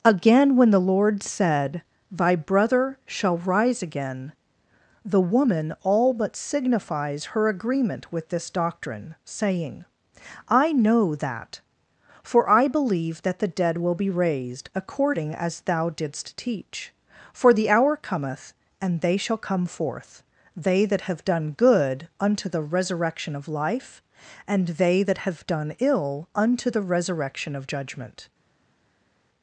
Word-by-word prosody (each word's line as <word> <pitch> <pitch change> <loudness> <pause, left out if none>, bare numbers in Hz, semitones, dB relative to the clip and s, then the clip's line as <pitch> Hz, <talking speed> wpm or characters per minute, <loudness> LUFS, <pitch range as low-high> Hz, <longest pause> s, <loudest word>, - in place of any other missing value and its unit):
Again 230 +6 +7
when 250 -3 +7
the 195 - +6
Lord 195 +2 +2
said: 155 -5 -1 0.3
Thy 180 -2 +2
brother 230 - +2
shall 185 -5 -1
rise 210 +6 +1
again, 135 -4 -7 0.7
the 200 -2 +3
woman 185 - +1
all 225 +7 +4
but 215 -4 -3
signifies 180 - -3
her 215 0 +3
agreement 225 +3 -2
with 165 -1 -6
this 170 -1 -5
doctrine, 165 - -5
saying: 180 - -4 0.6
"I 260 +8 +5
know 225 - +4
that; 150 - -7 0.6
for 235 -1 +3
I 225 +6 +7
believe 190 - -1
that 185 -1 -2
the 210 - -1
dead 170 -2 -1
will 175 0 0
be 195 +3 -2
raised, 140 -9 -3
according 190 - -2
as 170 -1 -5
Thou 170 -2 -1
didst 155 -2 -8
teach: 240 -5 -8 0.4
For 245 -2 +6
the 215 -1 +1
hour 255 +8 +5
cometh, 150 - -7 0.3
and 175 -4 -2
they 180 +1 +2
shall 225 +3 -2
come 190 -4 -3
forth; - - -8 0.3
they 185 +3 +2
that 200 -3 0
have 180 -6 -6
done 165 -5 -1
good, 145 - +3
unto 200 0 0
the 170 -3 -3
resurrection 170 -1 -3
of 140 0 -10
life; 155 - -4 0.5
and 190 -4 0
they 180 +3 +2
that 195 -2 -1
have 180 -7 -6
done 155 -4 -4
ill, 170 - -1
unto 240 +4 +1
the 220 -2 -1
resurrection 175 -5 -3
of 135 -1 -10
judgment. 140 -2 -9
185 Hz, 140 wpm, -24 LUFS, 165-220 Hz, 0.7 s, Again